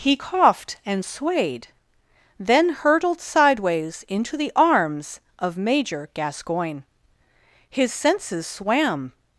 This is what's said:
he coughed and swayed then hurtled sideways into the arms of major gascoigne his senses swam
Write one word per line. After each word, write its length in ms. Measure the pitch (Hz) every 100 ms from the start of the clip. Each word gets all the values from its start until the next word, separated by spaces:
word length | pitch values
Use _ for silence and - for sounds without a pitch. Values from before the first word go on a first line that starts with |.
he 140 | 277
coughed 640 | 277 - 370 294 185 - - -
and 180 | 196
swayed 640 | 185 - 302 359 175 120 - _ _ _ _ _ _ _
then 320 | 196 262 339
hurtled 500 | 285 294 320 349 339
sideways 800 | - 320 285 254 190 165 160 - -
into 300 | 196 226 294
the 120 | 294 -
arms 640 | 330 269 160 147 147 - _ _
of 200 | 180 175
major 500 | 208 294 240 151 147
gascoigne 720 | - 151 - - 170 165 147 - _ _ _ _ _ _ _ _
his 220 | - 247
senses 560 | - 294 392 - 170 160
swam 640 | - 196 254 294 151 131 _ _